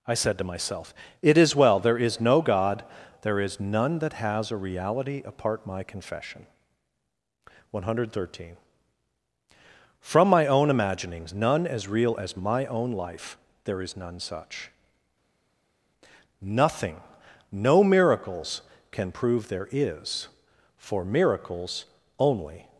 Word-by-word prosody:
I 120 - 0
said 115 - +1
to - - -2
myself: 90 -2 -6 0.3
"It 150 +2 +6
is 160 -3 +8
well, 140 -8 +7
there 115 +2 +3
is 115 -1 0
no 120 +7 +5
God, 100 - +1 0.4
there 105 -1 -1
is 100 0 -4
none 110 +11 -1
that 155 -1 -3
has 110 0 -3
a 110 - -4
reality 105 +9 -5
apart 110 -1 -6
MY 95 0 -8
CONFESSION. 95 -3 -13 1.2
One - - -7
hundred 115 0 -3
thirteen 85 -1 -9 1.4
from 170 +5 +5
my 170 -5 +6
own 140 +2 +4
imaginings, 95 -8 -2
none 135 - +1
as 110 -10 -6
real 115 +2 +1
as 95 -2 -8
my 115 +8 -1
own 120 +1 -4
life 90 -5 -9 0.3
there 95 -2 -4
is 90 0 -9
none 90 -1 -13
such. - - -10 1.7
Nothing, 100 - 0 0.5
no 130 - +5
miracles 190 -3 +3 0.3
can 90 -3 -6
prove 120 -2 -1
there 95 +1 -7
is, 140 - -3 0.5
for - - -6
miracles 90 0 -1 0.3
only - - -1
110 Hz, 130 wpm, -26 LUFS, 95-135 Hz, 1.7 s, is